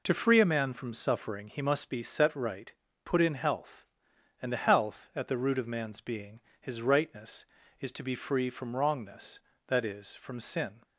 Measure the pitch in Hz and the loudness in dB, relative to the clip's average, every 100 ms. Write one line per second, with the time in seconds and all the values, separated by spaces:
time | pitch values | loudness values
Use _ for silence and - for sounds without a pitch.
0 | - - 233 226 196 151 135 127 123 110 | 0 2 6 6 6 4 0 -4 -6 -2
1 | - 117 - 101 104 - 139 143 - 123 | 0 0 -2 -8 -8 -4 0 0 -2 -6
2 | 117 - 151 143 117 95 113 _ _ _ | -4 2 2 2 -4 -6 -14 _ _ _
3 | - 175 170 139 151 104 - - _ _ | 0 2 2 2 -2 -2 -8 -20 _ _
4 | _ _ _ _ 123 120 - 175 107 - | _ _ _ _ -4 0 6 6 4 -8
5 | - - 127 123 135 131 117 117 110 107 | -10 -8 -2 0 0 0 -2 -6 -6 -8
6 | - 110 101 110 _ _ - 117 117 143 | -6 -6 -8 -18 _ _ -10 -2 2 2
7 | 160 104 110 - - _ _ _ 131 - | 2 -10 -10 -12 -12 _ _ _ -8 -6
8 | 127 127 - 135 127 - 120 127 147 147 | -6 -6 0 0 0 -4 -6 0 0 0
9 | 101 87 - - _ _ _ 127 113 101 | -6 -12 -14 -14 _ _ _ 0 0 -6
10 | 101 - - 123 - 170 117 110 _ | -12 -12 -10 -6 -2 -2 -4 -8 _